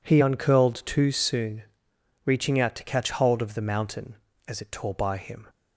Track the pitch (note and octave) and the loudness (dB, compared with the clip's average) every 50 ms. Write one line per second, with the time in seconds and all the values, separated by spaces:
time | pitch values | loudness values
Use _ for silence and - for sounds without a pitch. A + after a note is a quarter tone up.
0 | _ - D#3+ D3 C3+ C3+ C3+ - - C#3+ C3+ C3 B2+ B2 A#2 - - - - D3 | _ 4 6 6 6 4 2 0 2 4 6 6 6 4 2 -4 -10 -2 0 2
1 | C#3+ C#3 C3+ - - - - A#2+ A2+ A2 G#2+ A2 - _ _ _ _ _ _ _ | 2 2 0 -2 -2 -2 -2 -2 -4 -4 -8 -10 -14 _ _ _ _ _ _ _
2 | _ _ _ _ _ C#3 C3 B2+ - - C#3 C3+ B2 A2+ - - - - - B2+ | _ _ _ _ _ 0 0 0 0 0 2 2 0 0 -2 -8 -10 -4 -4 -4
3 | A#2 - - - C3+ B2 A#2+ A#2 A#2 G#2+ G#2+ A2+ G#2+ G#2 G#2 G#2+ A2 G2+ - A#2 | -2 -4 -2 2 2 2 2 2 -2 -6 -6 -6 -4 -2 -2 -2 -4 -4 -8 -12
4 | A#2+ - A2+ _ _ _ _ _ _ - A2 - - _ - - - G#2 F#2 - | -12 -12 -18 _ _ _ _ _ _ -14 -12 -12 -12 _ -12 -8 -8 -8 -4 -2
5 | G#2 G2 G2 F#2+ - - - - A2 - _ _ _ _ _ | -2 -2 -2 -6 -8 -14 -16 -16 -16 -20 _ _ _ _ _